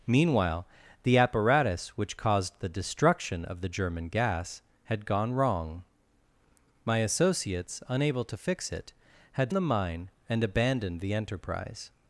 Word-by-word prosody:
Meanwhile 95 - +4 0.4
the 125 0 +6
apparatus 115 - +4
which 105 - -4
caused 100 -4 +1
the 95 - -5
destruction 95 - +1
of 90 -1 -10
the 95 - -4
German 85 -2 -4
gas 95 -3 -1 0.2
had 105 -2 -4
gone 105 +4 0
wrong. 90 -11 0 1.0
My 115 0 +2
associates, 110 - +1
unable 130 0 +1
to 110 - -9
fix 180 - -3
it, - - -9 0.4
had 135 +6 0
the 195 - +3
mine 95 - -1 0.2
and 115 -1 0
abandoned 115 -4 +1
the 95 +3 -3
enterprise. 105 -4 -6
105 Hz, 135 wpm, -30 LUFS, 90-125 Hz, 1.0 s, the